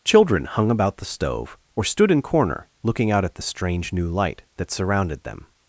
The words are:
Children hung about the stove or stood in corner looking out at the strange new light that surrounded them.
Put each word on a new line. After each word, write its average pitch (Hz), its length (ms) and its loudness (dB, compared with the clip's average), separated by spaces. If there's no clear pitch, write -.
Children 151 420 4
hung 110 260 0
about 101 260 0
the - 80 -14
stove 58 520 -6
or 113 80 -2
stood 202 280 2
in 151 100 4
corner 120 460 0
looking 113 280 0
out 101 120 2
at 90 120 -4
the - 80 -12
strange 87 500 -4
new 87 140 -2
light 85 360 -4
that - 140 -8
surrounded 95 540 -2
them. - 220 -14